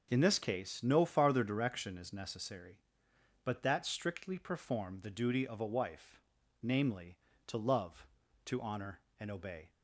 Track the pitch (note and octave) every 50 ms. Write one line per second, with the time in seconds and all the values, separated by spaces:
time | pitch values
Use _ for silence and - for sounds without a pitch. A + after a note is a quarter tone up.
0 | _ _ B2 B2 D3+ G3 G3+ - - - G2 F2+ F#2+ - - - - A#2+ C#3 D#3+
1 | F3 E3 - D#3 D3 C#3+ C3 B2+ A#2 G2+ G#2 G#2+ A#2 B2 - - - G#2 F#2 F2+
2 | F2 - - G2 F#2+ - - F#2 - - G#2+ F2+ F2 F2+ F2 _ _ _ _ _
3 | _ _ _ _ _ _ _ _ _ B2+ B2 - - C3+ C#3+ E3+ - - - -
4 | - E3+ E3+ - - - F#3 F3+ _ - F3+ D#3+ - - E3+ A2 G2 F2+ F#2+ F#2+
5 | F#2 G#2+ F#2+ G#2+ A#2+ B2 B2 C3 C3 B2 A2+ G2+ A2+ G#2 G#2+ B2+ A#2+ F2+ D#2+ -
6 | - - - - _ _ _ _ _ _ _ _ - A#2 C3 C3+ C#3+ C3 G#2 F#2
7 | E2+ F2 F2+ _ _ _ _ _ _ - - A2+ G#2+ B2 C3+ A#2 F#2+ E2+ - -
8 | - _ _ _ _ _ _ _ _ - C3 B2 A#2+ A2 G#2 G#2 G2 G2 F#2+ -
9 | _ _ _ _ G#2+ G#2 G2+ F#2+ F2 F#2+ F2 D#2+ D#2 _ _ _